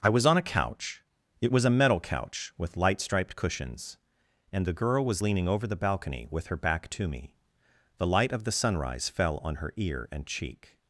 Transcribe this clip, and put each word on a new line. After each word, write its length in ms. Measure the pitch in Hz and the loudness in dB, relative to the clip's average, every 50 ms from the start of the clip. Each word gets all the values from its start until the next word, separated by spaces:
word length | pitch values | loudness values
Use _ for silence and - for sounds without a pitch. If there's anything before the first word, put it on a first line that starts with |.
| - | 6
I 60 | 110 | 6
was 160 | 107 123 117 | 4 6 6
on 100 | 151 165 | 6 4
a 60 | 180 | 4
couch, 640 | 175 - - 85 64 60 - - - - - - _ _ _ _ _ _ _ _ | 0 0 0 0 0 0 -4 -10 -10 -12 -12 -14 _ _ _ _ _ _ _ _
it 100 | - 120 | 0 4
was 140 | 127 127 120 | 4 4 6
a 60 | 127 | 6
metal 280 | 120 127 139 131 107 87 | 6 6 6 6 4 2
couch 540 | - - 73 62 - - - - - - _ | 0 -4 -4 -4 -4 -6 -10 -12 -12 -12 _
with 200 | - 82 80 - | -6 -6 -4 0
light 240 | 87 87 95 98 - | 2 2 2 2 2
striped 340 | - - 101 95 92 - - | -2 0 0 0 0 -2 -4
cushions, 640 | - - 87 - - 76 64 58 57 - - - _ _ _ _ _ _ _ _ _ _ _ | -4 -4 -4 -2 -4 -8 -8 -10 -12 -14 -16 -16 _ _ _ _ _ _ _ _ _ _ _
and 120 | - 98 92 | -2 0 0
the 140 | 90 85 - | 0 0 0
girl 260 | 113 120 127 139 139 | 0 2 2 2 2
was 200 | 123 104 90 | 0 0 2
leaning 260 | 104 104 101 95 90 | 2 2 2 2 4
over 200 | 90 101 104 110 | 2 2 0 0
the 140 | 98 104 - | -4 -4 -2
balcony 460 | 101 98 98 95 - - 67 60 57 67 | 0 0 0 -2 -4 -6 -6 -6 -8 -6
with 180 | 76 80 - | -6 -6 -4
her 100 | - 82 | -4 -6
back 320 | 80 - 82 80 82 - - | -2 0 0 0 -2 -4 -10
to 180 | - - 104 | -6 -4 -4
me. 280 | 85 71 64 67 - _ _ _ _ _ _ _ _ _ _ _ _ _ | -4 -4 -6 -10 -16 _ _ _ _ _ _ _ _ _ _ _ _ _
The 100 | _ 90 | _ 0
light 260 | 90 90 98 120 127 127 | 2 4 4 2 2 -2
of 100 | 117 107 | -4 -4
the 80 | 117 | -4
sunrise 560 | 107 - - 117 98 80 69 64 64 62 - | -2 0 0 2 2 0 -2 -4 -4 -6 -8
fell 300 | - - - 92 82 76 | -6 -2 0 0 0 0
on 180 | - - 82 76 | -2 -4 -4 -4
her 160 | - 80 - _ | -4 -6 -8 _
ear 320 | - 104 87 71 64 58 - | -2 -2 -2 -2 -4 -6 -8
and 140 | - 73 73 | -8 -8 -8
cheek. 520 | - - - - 64 55 _ - - _ _ _ | -8 -8 -6 -6 -8 -10 _ -20 -20 _ _ _